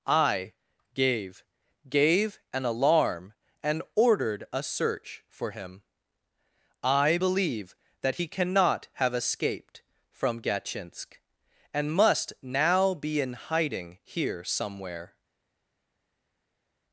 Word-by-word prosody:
I - - +2 0.4
gave 115 -8 0 0.4
gave 160 +10 +3
an 130 0 -2
alarm 120 - +2 0.3
and 150 +2 -1
ordered 210 - +3
a - - -3
search - - -3
for - - -6
him. 95 +1 -12 1.0
I 140 +5 +4
believe 175 - 0 0.3
that 135 - 0
he 175 -1 -2
cannot 185 +2 +2
have 125 -2 0
escaped 120 - -2 0.3
from 115 0 -2
Gatchinsk 100 -4 -5 0.5
and 150 +1 -1
must 205 +6 +4
now 170 +9 +3
be 150 -3 -2
in 130 -2 -3
hiding 125 - -3
here 85 - -4
somewhere. 90 -3 -5
135 Hz, 100 wpm, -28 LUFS, 105-165 Hz, 1.0 s, I